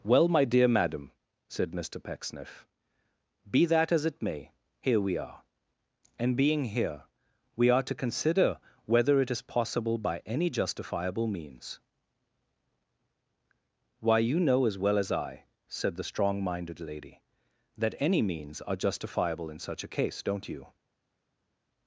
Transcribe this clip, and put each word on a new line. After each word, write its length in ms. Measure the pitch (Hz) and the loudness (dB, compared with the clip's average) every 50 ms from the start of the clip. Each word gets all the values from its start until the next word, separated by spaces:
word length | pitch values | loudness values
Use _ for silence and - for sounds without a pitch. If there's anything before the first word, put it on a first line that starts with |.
| - | 4
'Well, 240 | 104 120 139 170 | 6 6 6 6
my 180 | 175 170 151 139 | 6 4 4 4
dear 220 | 123 117 123 123 | 4 6 4 6
madam!' 440 | 123 117 107 90 80 78 73 71 71 _ _ _ _ _ _ _ | 6 4 4 2 2 -2 -6 -10 -12 _ _ _ _ _ _ _
said 280 | _ - - 92 82 85 | _ -2 -2 -2 -2 -2
Mister 240 | 90 85 - - 90 | -6 -6 -6 -10 -10
Pecksniff. 640 | _ 87 82 - - - - 71 71 - - - - _ _ _ _ _ _ _ _ _ _ _ _ _ _ _ _ 101 | _ -8 -10 -8 -10 -12 -10 -12 -14 -14 -16 -20 -20 _ _ _ _ _ _ _ _ _ _ _ _ _ _ _ _ 0
'Be 180 | 98 135 170 | 2 2 4
that 240 | 156 165 160 160 - | 4 4 2 4 4
as 120 | 175 156 143 | 2 0 0
it 180 | 160 - _ | -2 -4 _
may, 300 | 113 95 80 73 69 - _ _ _ _ _ _ | -4 -4 -4 -6 -10 -14 _ _ _ _ _ _
here 200 | - 131 120 107 | 0 2 2 2
we 160 | 98 98 90 | 2 0 -2
are; 260 | 80 69 64 - - _ _ _ _ _ _ _ _ _ _ _ _ _ _ _ | -2 -4 -8 -12 -20 _ _ _ _ _ _ _ _ _ _ _ _ _ _ _
and 200 | - 120 127 123 | -2 -2 0 2
being 280 | 123 139 147 156 151 135 | 2 2 2 2 0 -4
here, 380 | 110 101 123 104 85 76 73 - _ _ _ _ _ _ _ _ _ _ | -4 -2 -2 -2 -2 -4 -8 -14 _ _ _ _ _ _ _ _ _ _
we 140 | - 120 120 | 4 4 6
are 140 | 120 131 131 | 6 4 2
to 180 | - 135 - | -2 -4 -4
consider 580 | 135 120 - - - 151 165 185 175 113 87 - _ - _ _ _ | -4 -4 -4 -2 -2 0 2 4 2 2 0 -4 _ -20 _ _ _
whether 360 | - 113 117 120 139 143 135 | 2 4 4 6 6 4 4
it 80 | 135 120 | 2 0
is 140 | 127 - - | -2 -6 -6
possible 560 | - - 120 117 - - 120 110 117 117 117 | -2 -2 -2 -2 0 -2 -2 0 0 -2 0
by 240 | 104 87 85 85 _ | -2 -4 -4 -4 _
any 240 | - 113 143 175 170 | -6 -2 -2 -2 0
justifiable 760 | 127 117 95 87 - - 95 - 101 87 87 92 92 110 117 | 0 0 -2 -2 -4 -8 -8 -6 -4 -2 -2 -2 -2 -2 -2
means' 520 | 113 101 87 78 71 65 64 - - - - _ _ _ _ _ _ _ _ _ _ _ _ _ _ _ _ _ _ _ _ _ _ _ _ _ _ _ _ _ _ _ _ _ _ _ _ _ _ _ _ _ _ _ _ | -2 -2 -4 -6 -10 -14 -16 -16 -16 -16 -16 _ _ _ _ _ _ _ _ _ _ _ _ _ _ _ _ _ _ _ _ _ _ _ _ _ _ _ _ _ _ _ _ _ _ _ _ _ _ _ _ _ _ _ _
'Why, 180 | 113 113 113 | 2 2 4
you 220 | 110 117 117 143 175 | 4 4 2 0 2
know 260 | 180 143 127 131 131 | 2 2 2 4 2
as 100 | 113 95 | 0 0
well 220 | 98 92 101 104 | 2 0 2 2
as 140 | 101 101 95 | 2 2 0
I,' 340 | 92 80 73 67 67 - _ _ _ _ _ | -2 -2 -2 -6 -10 -14 _ _ _ _ _
said 300 | _ - - - 101 85 | _ -10 -2 -2 -2 -2
the 120 | 87 87 - | -2 -8 -6
strong 340 | - - 101 101 98 101 98 | -2 0 0 0 0 0 -2
minded 360 | 92 87 87 87 85 82 78 | -2 -2 -4 -6 -8 -8 -10
lady, 420 | 85 78 76 76 71 69 - _ _ _ _ _ _ _ _ _ _ _ _ | -8 -8 -8 -10 -10 -14 -18 _ _ _ _ _ _ _ _ _ _ _ _
'that 160 | - 113 110 - - | -2 -2 -2 -2 -2
any 240 | 135 165 196 160 113 | 0 2 2 2 2
means 360 | 95 85 80 76 73 78 - | 0 -2 -4 -6 -12 -12 -12
are 260 | - - 98 90 - | -6 -6 -4 0 0
justifiable 640 | 98 95 - - 110 - 107 90 85 82 80 82 80 | -2 -2 -2 -8 -4 -2 -2 0 0 -2 -4 -6 -8
in 80 | 78 85 | -8 -10
such 240 | - - 82 - - | -8 -8 -8 -8 -10
a 100 | - - | -8 -2
case, 300 | - 131 82 - - - | -2 -2 -2 -4 -4 -4
don't 260 | 101 101 101 - - | -4 -4 -4 -6 -8
you? 200 | 80 69 65 - _ _ _ _ _ _ _ _ _ _ _ _ _ _ _ _ _ _ _ _ _ _ _ | -10 -10 -10 -16 _ _ _ _ _ _ _ _ _ _ _ _ _ _ _ _ _ _ _ _ _ _ _